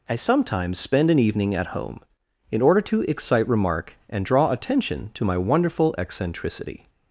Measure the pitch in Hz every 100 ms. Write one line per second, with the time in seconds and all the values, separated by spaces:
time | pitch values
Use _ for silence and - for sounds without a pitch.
0 | - 120 - 196 - 98 87 90 - 135
1 | 160 156 110 104 101 92 92 - - -
2 | _ _ _ _ _ 110 135 190 202 220
3 | - 147 - 117 113 113 92 82 - -
4 | - 104 95 131 147 123 - 277 - 71
5 | 107 - 104 90 92 156 175 - 160 -
6 | 90 - 87 82 87 - 76 - _ _
7 | _